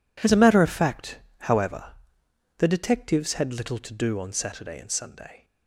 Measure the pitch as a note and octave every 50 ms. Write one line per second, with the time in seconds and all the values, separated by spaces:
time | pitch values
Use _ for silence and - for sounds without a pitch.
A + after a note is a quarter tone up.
0 | _ _ _ - - G#3+ G#3+ G3+ A#3 A#3 G#3 G3+ E3+ D#3 - - F3 C#3+ - -
1 | - - - - - _ _ _ - - A#2+ G#2+ G2 F#2 - - - - - -
2 | - _ _ _ _ _ _ _ _ _ _ - E3+ E3 F3+ F3+ - - A#3+ A#3+
3 | - - E3 D3+ D#3 - - - D3 C3 B2 A#2 A2 - B2+ A2+ - - A2 G#2+
4 | A#2+ A#2 A2 G2 F#2 F#2+ F#2+ - - G2+ - - G2+ - D#2+ C2 - - - -
5 | A#2+ - - - - - - - _ _ _ _ _